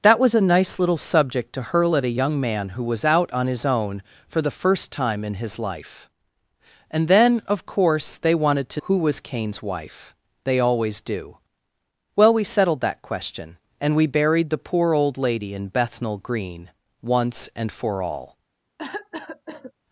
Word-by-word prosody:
That 220 +2 +9
was 255 -2 +4
a 225 - +5
nice 185 0 +3
little 175 -2 +2
subject 130 -7 0
to 135 - -5
hurl 170 +6 +2
at 140 -3 +1
a 120 0 -2
young 140 +2 +1
man 110 -6 -2
who 120 +6 -7
was 120 0 -3
out' 165 +3 +4
on 125 0 0
his 125 +1 -2
own 105 -6 -1 0.3
for 160 - -1
the 150 -2 -3
first 190 0 +1
time 110 -6 -2
in 105 -1 -5
his 110 +2 -7
life. 95 -9 -8 0.8
And 160 +1 -1
then, 230 +5 +6
of 205 -4 -2
course, 160 -6 +1
they 165 0 +2
wanted 145 -4 +1
to 150 - -5
who 195 - +1
was 155 -5 0
Cain's 110 -6 -6
wife, - - -9 0.3
they 130 -1 +2
always 115 -3 +1
do. - - -7 0.8
Well, 215 +2 +9
we 225 -1 +1
settled 185 -8 +2
that - - -3
question, 85 +2 -7 0.2
and 150 +1 +1
we 155 0 +4
buried 155 +2 +2
the 155 - -1
poor 170 -1 +1
old 145 -3 +1
lady 115 -6 -2
in 100 0 -7
Bethnal 120 -1 -2
Green, 95 -6 -7 0.3
once 120 0 -1
and 115 -2 -4
for 105 -5 -4
all." 90 - -7
135 Hz, 175 wpm, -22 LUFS, 115-165 Hz, 0.8 s, That